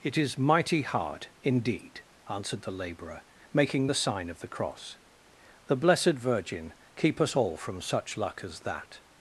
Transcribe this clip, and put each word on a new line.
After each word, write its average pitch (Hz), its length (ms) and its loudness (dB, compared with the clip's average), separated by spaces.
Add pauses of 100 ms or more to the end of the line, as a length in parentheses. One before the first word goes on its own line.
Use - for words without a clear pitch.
"It 143 140 0
is 147 220 0
mighty 156 460 4
hard, 80 440 -4 (160)
indeed!" 123 600 0 (260)
answered 101 320 -6
the 107 100 -6
labourer, 87 520 -8 (280)
making 139 380 2
the 139 100 0
sign 95 320 -2
of 82 120 -10
the 117 60 -10
cross. - 520 -8 (720)
"The 139 80 4
Blessed 160 420 4
Virgin 98 560 -2 (220)
keep 156 220 2
us 151 160 2
all 101 220 2
from 92 240 -8
such - 380 -4
luck 98 260 -4
as 85 140 -10
that!" - 420 -10 (200)